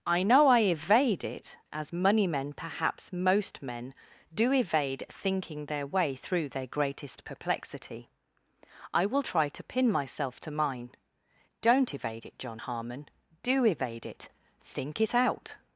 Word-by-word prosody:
I 175 +1 +3
know 265 +8 +8
I 245 -3 +8
evade 205 - +3
it, - - -6
as 155 +1 -6
money 195 +4 +4
men 145 -4 -2
perhaps 165 +4 -3
most 185 +3 +1
men 125 0 -7 0.4
do 230 +8 +3
evade 155 - +1
thinking 185 -6 -3
their 145 -1 -3
way 145 -2 +1
through 160 +2 -2
their 135 0 -5
greatest 140 0 -3
perplexity. - - -5 0.8
I 175 - +4
will 275 +7 +1
try 160 - +1
to - - -10
pin 255 -2 +2
myself 135 -5 -2
to 155 - -7
mine. 135 -5 -2 0.7
Don't 245 +3 +5
evade 115 -4 -6
it, - - -16
John 115 -3 -8
Harmon; 120 +4 -7 0.3
do 260 0 +2
evade 130 - 0
it; - - -7 0.3
think 150 +10 -6
it 220 +2 +2
out! 250 +1 +1
160 Hz, 150 wpm, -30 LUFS, 135-210 Hz, 0.8 s, know